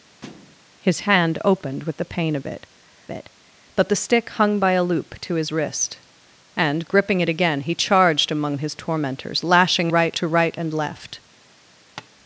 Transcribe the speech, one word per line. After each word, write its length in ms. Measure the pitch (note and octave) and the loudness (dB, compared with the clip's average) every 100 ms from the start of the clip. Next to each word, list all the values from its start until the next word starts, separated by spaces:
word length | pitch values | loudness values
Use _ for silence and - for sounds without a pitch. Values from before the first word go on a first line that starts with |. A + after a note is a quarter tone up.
| _ _ - - - _ _ _ | _ _ -18 -18 -20 _ _ _
His 200 | G3+ E3 | -2 0
hand 380 | - G3 E3 D#3+ | 2 4 4 2
opened 400 | G3+ F#3+ C#3 C#3 | 2 2 0 -6
with 140 | D3 - | -6 -6
the 80 | E3 | -6
pain 280 | - D#3+ D3 | -2 -2 -2
of 100 | - | -4
it 200 | - - _ _ _ - | -12 -14 _ _ _ -12
it, 180 | - - _ _ _ _ - | -12 -12 _ _ _ _ -2
but 100 | F#3+ | 0
the 80 | |
stick 360 | G#3 - A#3 - | 0 2 0 0
hung 280 | - G#3 G#3 | 0 2 4
by 140 | F#3+ | 2
a 100 | F#3 | 2
loop 320 | F3+ E3 - - | 2 0 -2 -14
to 140 | - | -4
his 180 | E3+ D#3 | -4 -2
wrist, 480 | D#3+ D3+ - - - _ _ _ _ _ - | -2 -4 -4 -6 -8 _ _ _ _ _ -2
and, 280 | D#3+ D3+ | 0 0
gripping 360 | E3 G3 G3 F#3 | 2 0 2 0
it 80 | E3 | 0
again, 320 | D#3+ F3 C#3+ | 2 0 0
he 140 | C#3 | -2
charged 580 | E3+ - F#3+ F3+ D3+ - | -4 2 4 4 2 0
among 260 | D3+ D3 C#3+ | -2 -2 -4
his 160 | D3+ | -6
tormentors, 680 | - - D#3+ C#3+ C3 - - | -6 -4 -2 -2 -6 -6 -4
lashing 480 | D#3+ F3+ F3+ - E3+ | 4 4 4 2 2
right 280 | E3 E3 | 2 0
to 120 | - E3 | -2 0
right 280 | E3+ E3 - | 0 0 -2
and 160 | E3 | -4
left. 480 | D#3 D3 - - - _ _ _ _ _ _ _ - - _ | -4 -6 -8 -16 -18 _ _ _ _ _ _ _ -20 -20 _